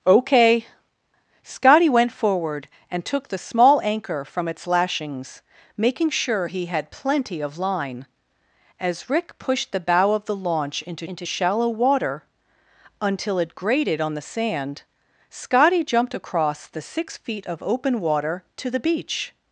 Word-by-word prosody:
"Okay." 230 +1 +6 0.8
Scotty 300 +6 +7
went 240 -3 +4
forward 165 - -2 0.2
and 175 -1 -5
took 280 -1 -3
the 190 - -5
small 250 +9 +6
anchor 210 -9 -3
from 170 +4 -5
its 165 - -7
lashings, 160 -7 -2 0.3
making 255 +9 +1
sure 215 - 0
he 180 0 -5
had 155 -4 -4
plenty 265 - -2
of 145 +2 -6
line. 155 -9 -4 0.7
As 175 +5 -4
Rick 330 +5 -2
pushed 260 0 -2
the 190 - -2
bow 180 +3 +3
of 215 -1 0
the 210 -1 -3
launch 160 -7 -3
into 165 -1 -9
into 180 0 -9
shallow 195 +7 0
water 250 +4 +1 0.8
until 200 -1 -2
it 170 -1 -2
grated 215 - 0
on 155 -1 -2
the 150 - -9
sand, 145 -12 -4 0.5
Scotty 320 +7 +4
jumped 240 -4 0
across 150 -4 -2
the 155 - -10
six 325 - -7
feet 215 -4 -8
of 170 -3 -7
open 245 +2 -1
water 160 +2 -1
to 255 - -6
the 260 - -1
beach. 325 +2 -2
195 Hz, 150 wpm, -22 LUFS, 165-245 Hz, 0.8 s, Scotty